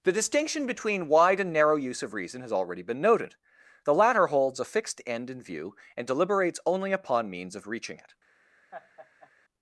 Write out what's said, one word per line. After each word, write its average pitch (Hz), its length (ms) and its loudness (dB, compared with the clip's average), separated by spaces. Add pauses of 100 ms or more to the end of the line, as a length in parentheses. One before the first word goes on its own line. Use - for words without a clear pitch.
The 185 80 4
distinction 294 540 0
between 202 420 -4
wide 170 320 6
and 185 140 -2
narrow 151 220 6
use 131 260 -4
of 107 140 -8
reason 101 260 -8
has 123 100 -8
already 90 300 -2
been 117 200 -6
noted. 208 340 2 (500)
The 147 100 4
latter 208 340 4
holds 135 320 2
a 117 40 -2
fixed - 420 -4
end 123 220 -6
in 127 140 -12
view 85 320 -10 (220)
and 120 100 -8
deliberates 180 580 0
only 190 280 0
upon 120 380 -2
means 90 260 -10
of 98 100 -14
reaching 107 320 -10
it. - 160 -20 (1500)